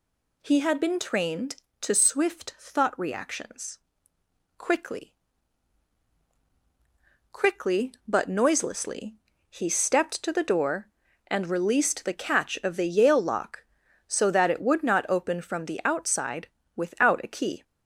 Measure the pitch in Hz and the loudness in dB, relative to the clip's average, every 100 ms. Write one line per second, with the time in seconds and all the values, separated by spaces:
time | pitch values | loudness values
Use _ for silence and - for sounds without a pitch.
0 | _ _ _ _ - 285 311 294 330 359 | _ _ _ _ 2 2 4 0 0 -2
1 | - 208 170 160 269 - _ _ - - | -2 -2 0 -4 -6 -10 _ _ -2 2
2 | - 269 330 - - - - - 269 - | 2 2 -2 -2 -18 -18 -6 0 0 0
3 | 175 104 - - - - - - _ _ | -6 -6 -10 -12 -12 -12 -14 -14 _ _
4 | _ _ _ _ _ _ - 339 - - | _ _ _ _ _ _ -2 -2 -2 -12
5 | - _ _ _ _ _ _ _ _ _ | -12 _ _ _ _ _ _ _ _ _
6 | _ _ _ _ _ _ _ _ _ _ | _ _ _ _ _ _ _ _ _ _
7 | _ _ _ - 392 - 196 185 254 - | _ _ _ 0 0 0 -2 0 -2 -8
8 | - 208 - 190 262 320 - - - - | -2 0 0 2 4 4 -2 -6 -8 -8
9 | 214 220 _ _ _ - 175 - - 262 | -12 -14 _ _ _ -6 -2 0 2 2
10 | - - - 330 330 175 143 175 - _ | 2 -4 -4 -2 0 0 0 -2 -8 _
11 | _ _ _ 202 170 180 185 254 285 - | _ _ _ -4 0 0 2 2 2 -2
12 | - 185 - 294 - - 190 175 175 175 | -6 -6 0 0 0 -4 -4 -2 0 4
13 | 254 294 165 110 - - _ _ _ _ | 6 4 2 -4 -6 -16 _ _ _ _
14 | _ - 202 185 180 - 208 320 285 190 | _ 0 2 4 2 2 2 2 2 0
15 | - 185 - 175 - 175 165 160 - 320 | 2 -2 0 -6 -6 -8 -6 -4 -2 -2
16 | - - 127 123 - _ _ - 170 - | -2 -2 -2 -8 -12 _ _ -8 -8 4
17 | 160 180 - - 226 - _ _ | 4 4 -6 -6 -6 -6 _ _